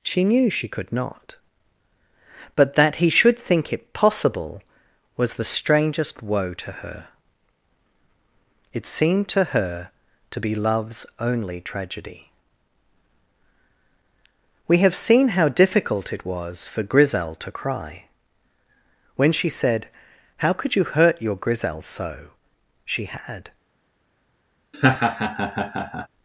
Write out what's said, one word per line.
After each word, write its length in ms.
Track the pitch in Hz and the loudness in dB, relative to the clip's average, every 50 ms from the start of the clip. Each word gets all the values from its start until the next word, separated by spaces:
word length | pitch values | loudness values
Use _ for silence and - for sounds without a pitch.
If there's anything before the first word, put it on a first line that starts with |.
| _ | _
She 200 | - - 180 185 | -2 0 2 2
knew 260 | 202 226 254 262 214 | 4 4 4 2 2
she 180 | - - - | 0 -2 -8
could 240 | 107 - - 95 - | -6 -6 -8 -6 -4
not; 440 | 110 123 127 - - - _ - - _ _ _ _ _ _ _ _ _ _ _ _ _ _ _ _ _ _ _ - - - - _ | -4 -4 -4 -4 -8 -16 _ -20 -20 _ _ _ _ _ _ _ _ _ _ _ _ _ _ _ _ _ _ _ -20 -20 -20 -6 _
but 200 | - 143 143 - | 2 2 4 6
that 200 | 151 147 151 147 | 4 4 4 4
he 140 | - 175 165 | 2 2 2
should 280 | - - - 233 233 | 4 6 4 4 4
think 340 | - - - 180 165 147 - | 2 -2 0 0 0 0 -2
it 220 | - - _ _ _ | -6 -8 _ _ _
possible 680 | - - 214 - - - 135 - 92 80 78 80 98 _ _ _ _ _ _ _ _ _ _ _ | 4 4 4 4 4 0 0 0 0 -8 -8 -12 -16 _ _ _ _ _ _ _ _ _ _ _
was 180 | - 123 113 - | -2 -2 -2 -2
the 220 | - 113 - - | -6 -6 -4 -4
strangest 640 | - - - 151 151 156 156 147 - 151 - - - | -4 2 4 4 4 4 0 -2 -2 -4 -4 -6 -10
woe 320 | 117 104 104 101 95 90 87 | -4 -2 0 0 0 -2 -6
to 160 | - - - | -10 -12 -12
her. 360 | - - - 90 82 82 80 - _ _ _ _ _ _ _ _ _ _ _ _ _ _ _ _ _ _ _ _ _ _ _ _ _ _ _ _ _ _ _ _ - | -12 -12 -12 -12 -12 -14 -16 -20 _ _ _ _ _ _ _ _ _ _ _ _ _ _ _ _ _ _ _ _ _ _ _ _ _ _ _ _ _ _ _ _ -10
It 120 | 120 - | -8 -6
seemed 420 | - - - 156 165 185 196 202 - | -4 0 0 2 2 2 0 0 0
to 160 | - 202 185 | 0 0 0
her 440 | - - 117 98 90 87 87 90 - _ _ _ _ _ _ _ _ | 2 0 0 0 0 -6 -8 -12 -14 _ _ _ _ _ _ _ _
to 80 | - | -8
be 180 | 113 107 107 107 | -4 -2 -2 -2
love's 500 | 107 104 110 110 113 110 113 117 - - - _ - | 0 0 2 0 0 -2 -4 -10 -12 -12 -14 _ -4
only 400 | 120 120 123 120 107 90 90 90 | -2 -2 0 -2 -2 -4 -8 -8
tragedy. 720 | - - - 101 95 90 - - 85 - - - - _ _ _ _ _ _ _ _ _ _ _ _ _ _ _ _ _ _ _ _ _ _ _ _ _ _ _ _ _ _ _ _ _ _ _ _ _ _ _ _ _ _ _ _ _ _ _ _ | -10 -8 -8 -8 -8 -8 -10 -12 -12 -14 -16 -16 -20 _ _ _ _ _ _ _ _ _ _ _ _ _ _ _ _ _ _ _ _ _ _ _ _ _ _ _ _ _ _ _ _ _ _ _ _ _ _ _ _ _ _ _ _ _ _ _ _
We 100 | - 175 170 | 2 4 6
have 160 | 196 190 180 | 6 4 2
seen 340 | - - - 226 254 277 247 | 2 4 6 6 6 6 4
how 200 | 180 185 170 143 | 4 2 2 2
difficult 640 | 123 - 185 - - 143 - - 110 101 92 - - | 6 4 4 4 4 -2 0 0 -4 -4 -4 -6 -8
it 140 | 95 - | -8 -6
was 420 | 92 90 90 87 87 92 - - | -6 -6 -4 -6 -8 -10 -10 -14
for 160 | - - 117 104 | -8 -6 -6 -4
Grizel 520 | 98 - 139 147 131 - 95 85 80 80 | 4 6 6 6 6 4 -2 -2 -4 -8
to 140 | _ - - | _ -12 -12
cry. 560 | - - - 139 131 107 82 78 76 - - _ _ _ _ _ _ _ _ _ _ _ _ _ _ _ _ _ _ _ _ _ _ | -12 -8 -6 -6 -6 -6 -8 -12 -14 -18 -20 _ _ _ _ _ _ _ _ _ _ _ _ _ _ _ _ _ _ _ _ _ _
When 160 | - 135 156 | 2 2 2
she 180 | 160 - - 165 | 2 2 -2 -4
said 380 | - - - 127 117 110 - - _ - - _ - _ _ _ _ | -2 0 0 2 2 0 -4 -8 _ -20 -20 _ -20 _ _ _ _
"How 140 | - - 160 | -2 -2 -2
could 240 | 180 - - 247 - | 0 0 -2 -2 0
you 80 | 202 170 | 0 0
hurt 380 | - - 151 165 170 - - | 0 4 4 4 4 4 2
your 160 | 113 107 101 | -2 -4 -4
Grizel 440 | 92 - 120 117 110 - 87 78 80 | -2 -2 -2 -2 0 -2 -4 -6 -6
so!" 500 | - - - - 95 82 73 71 73 - _ _ _ _ _ _ _ _ _ _ _ | -10 -10 -8 -6 -6 -8 -8 -12 -16 -20 _ _ _ _ _ _ _ _ _ _ _
she 220 | - - - 107 | -8 -8 -8 -8
had 460 | - - - - - 117 92 - - _ _ _ _ _ _ _ _ _ _ _ _ _ _ _ _ _ _ _ _ _ _ _ _ - - - 131 123 - 120 104 - - 110 104 - - 101 - - 101 101 - - 98 98 - - - - _ _ _ | -8 -10 -14 -12 -12 -14 -14 -14 -18 _ _ _ _ _ _ _ _ _ _ _ _ _ _ _ _ _ _ _ _ _ _ _ _ -6 2 2 2 2 2 -2 -2 -2 -2 -6 -6 -4 -6 -6 -6 -4 -6 -6 -6 -6 -10 -10 -8 -10 -14 -14 _ _ _